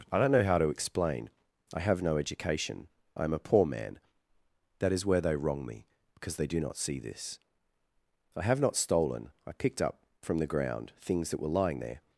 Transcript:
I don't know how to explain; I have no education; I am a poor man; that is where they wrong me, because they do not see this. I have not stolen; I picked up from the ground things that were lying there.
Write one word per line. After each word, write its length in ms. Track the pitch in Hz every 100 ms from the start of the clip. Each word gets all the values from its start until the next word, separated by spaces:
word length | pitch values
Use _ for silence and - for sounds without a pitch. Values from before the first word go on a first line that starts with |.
| -
I 60 | 92
don't 140 | 135
know 120 | 135
how 140 | 98 87
to 120 | 78
explain; 600 | 69 - - 82 64 57 _ _ _ _
I 60 | -
have 220 | 98 90
no 160 | 87 76
education; 720 | 73 - 85 78 - 50 - _ _
I 80 | -
am 100 | 78
a 60 | 80
poor 260 | - 110
man; 340 | 82 58 52 50 _ _ _ _ _ _ _ _
that 120 | 98
is 140 | 92
where 160 | 98 90
they 140 | 82
wrong 300 | 76 76 69
me, 200 | 64 55 - _ _
because 240 | _ - 80
they 100 | 73
do 120 | 82
not 180 | 73 -
see 220 | - 67
this. 400 | 55 - - - _ _ _ _ _ _ _ _ _
I 80 | -
have 160 | 95 131
not 160 | 135
stolen; 560 | - - 85 76 60 55 _
I 60 | -
picked 300 | - 135 -
up 220 | 80 - _ _
from 160 | - 82
the 100 | 78
ground 460 | 73 65 58 57 _
things 320 | - 90 80
that 100 | -
were 60 | 76
lying 340 | 90 95 67
there. 220 | 58 62 _